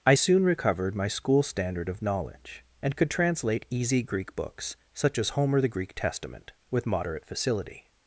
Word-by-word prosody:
I 130 +1 +9
soon 185 +7 +7
recovered 100 - +2
my 100 -1 -1
school 135 +6 +3
standard 90 -9 -4
of 95 +4 -6
knowledge, 100 -3 -5 0.2
and 140 0 -1
could 155 +1 +2
translate 160 -10 +1
easy 125 0 +1
Greek 95 -4 -5
books, - - -6 0.2
such 145 -3 +1
as 110 -2 +1
Homer 140 -1 +3
the 130 - +3
Greek 95 -5 -6
Testament, - - -5 0.2
with - - -1
moderate - - -3
facility. - - -3
125 Hz, 170 wpm, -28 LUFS, 100-140 Hz, 0.2 s, I